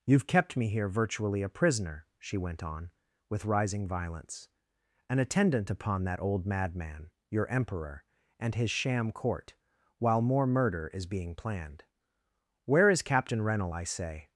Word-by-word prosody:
"You've 135 0 +6
kept 180 -5 +4
me 115 -3 +1
here 105 -1 0
virtually 105 -1 0
a 100 - -3
prisoner," 95 - +1
she 105 - -6
went 90 -2 -6
on, 85 +1 -8 0.4
with 105 0 -4
rising 105 -1 +1
violence, 85 -3 -7 0.6
"an 130 +1 +2
attendant 130 - +3
upon 95 -2 -2
that 90 0 -3
old 100 -1 -1
madman, 90 -5 -4 0.2
your 105 -1 0
Emperor, 95 - -3 0.4
and 115 -1 -2
his 115 -2 +1
sham 120 -4 +1
court, - - -4 0.4
while 115 -1 +4
more 135 +3 +3
murder 115 -11 +2
is 95 +1 -8
being 85 -2 -6
planned. 85 -7 -8 0.8
Where 165 +10 +8
is 190 -6 +6
Captain 130 -4 +1
Rennell, 105 -5 -1
I 85 0 -6
say?" 80 -5 -5
105 Hz, 155 wpm, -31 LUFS, 90-120 Hz, 0.8 s, Where